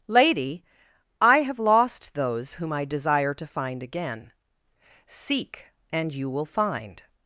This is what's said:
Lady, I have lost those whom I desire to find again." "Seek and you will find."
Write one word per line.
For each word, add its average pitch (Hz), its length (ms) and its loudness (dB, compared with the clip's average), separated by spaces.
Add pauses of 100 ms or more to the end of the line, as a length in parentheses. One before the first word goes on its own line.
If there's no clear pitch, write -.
Lady, 208 560 4 (580)
I 254 220 6
have 262 160 -6
lost 220 580 2
those 127 400 -2
whom 165 160 -6
I 147 140 -2
desire 143 500 0
to 160 100 -10
find 131 380 -6
again." 123 480 -8 (760)
"Seek - 640 -6 (200)
and 160 220 -4
you 135 160 -6
will 139 160 -4
find." 131 580 -4 (220)